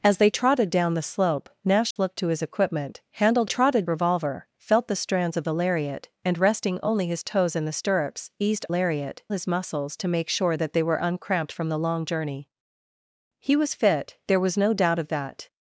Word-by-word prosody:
As 205 -2 +6
they 210 +1 +6
trotted 250 -6 +3
down 175 -2 +2
the 165 - -2
slope, 165 -3 -1
Nash 205 +3 +2
looked 190 -1 -1
to 180 -4 -1
his 165 -1 -1
equipment, 160 -4 -2
handled 225 +1 +3
trotted 250 -6 +3
revolver, 170 -3 0
felt 220 +2 +2
the 205 - -2
strands 180 -3 -1
of 170 - 0
the 160 +1 -2
lariat, 165 -5 -2
and 180 -2 0
resting 195 0 +2
only 210 -5 0
his 170 -1 -4
toes 180 -4 0
in 160 - -1
the 155 - -4
stirrups, 180 -4 -2
eased 210 +1 -1
lariat 165 -6 -2
his 195 -4 -4
muscles 160 -5 -3
to 200 - -4
make 170 -2 -1
sure 175 -4 +2
that 160 -2 -3
they 165 - +3
were 160 -1 +1
uncramped 175 -2 -2
from 165 -1 -4
the 155 -1 -1
long 165 0 -1
journey. 150 -4 -4 0.9
He 280 - +2
was 300 0 +1
fit; - - +1
there 195 -1 +4
was 185 -1 0
no 205 +2 +3
doubt 175 -6 +2
of 160 - -4
that. 145 -4 -6
175 Hz, 200 wpm, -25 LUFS, 160-200 Hz, 0.9 s, As